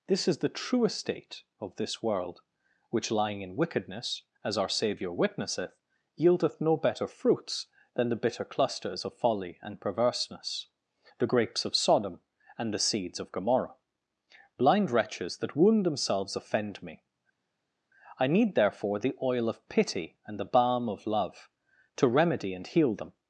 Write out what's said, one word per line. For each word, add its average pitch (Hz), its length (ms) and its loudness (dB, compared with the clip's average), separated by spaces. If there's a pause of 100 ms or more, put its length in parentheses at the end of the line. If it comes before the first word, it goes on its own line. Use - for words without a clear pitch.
This 190 200 2
is 160 120 0
the 143 100 0
true - 360 0
estate - 580 -6 (160)
of 98 160 -10
this - 280 -6
world, 92 380 -2 (480)
which - 220 -2
lying 104 300 0
in 92 140 -10
wickedness, 113 680 -4 (200)
as 107 140 -2
our 95 120 0
Saviour 98 440 -2
witnesseth, 104 680 -4 (380)
yieldeth 170 420 4
no 156 180 2
better 110 300 0
fruits, - 600 -2 (260)
than 120 160 0
the 113 120 -2
bitter 113 240 -2
clusters - 580 -4
of 95 100 -8
folly 98 480 -2
and 101 200 -12
perverseness, - 840 -4 (520)
the 123 80 2
grapes 113 400 0
of 101 100 -6
Sodom, 101 440 2 (380)
and 113 160 -4
the 104 60 -2
seeds 92 400 -2
of - 120 -10
Gomorrah. 101 420 -2 (840)
Blind 165 320 4
wretches 107 460 0
that - 180 -6
wound 196 320 6
themselves 104 480 -2
offend 104 480 -4
me. 80 200 -16 (1160)
I 131 80 2
need 196 280 2
therefore 104 440 2
the 127 240 -2
oil 123 260 0
of - 200 -8
pity - 480 -2 (100)
and 107 100 -10
the 98 80 -4
balm 123 440 2
of 98 180 -6
love 107 420 -2 (480)
to 139 100 6
remedy 123 460 2
and 90 140 -10
heal 143 280 2
them. 175 180 -10 (160)